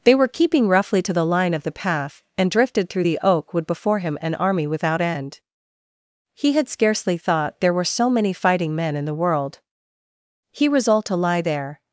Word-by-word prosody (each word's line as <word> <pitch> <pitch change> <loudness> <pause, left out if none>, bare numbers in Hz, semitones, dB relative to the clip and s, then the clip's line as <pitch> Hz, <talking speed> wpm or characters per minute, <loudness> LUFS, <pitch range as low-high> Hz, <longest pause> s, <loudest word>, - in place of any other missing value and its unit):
They 245 +2 +8
were 265 0 +4
keeping 310 -2 +2
roughly 190 0 +3
to 190 -1 -3
the 170 -2 +1
line 175 +1 +1
of 160 - -2
the 160 - -4
path, 150 -4 -4
and 185 -1 +2
drifted 220 -3 +1
through 180 -2 -2
the 165 -3 0
oak 180 -6 +1
wood 170 -2 -2
before 210 +5 -1
him, 160 -6 -4
an 160 0 -3
army 180 -4 0
without 160 +2 -1
end. 150 -4 -4 0.9
He 290 0 +1
had 300 -3 +1
scarcely 215 -5 0
thought 160 -3 -2
there 180 -1 +3
were 180 0 -1
so 235 +8 +1
many 215 -6 +1
fighting 180 -4 0
men 160 -2 -2
in 145 0 -4
the 150 - -4
world. 155 -4 -2 0.9
He 290 - +2
resolved 230 -7 +2
to 190 - -2
lie 175 -1 0
there 145 -3 -4
175 Hz, 200 wpm, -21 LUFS, 160-210 Hz, 0.9 s, They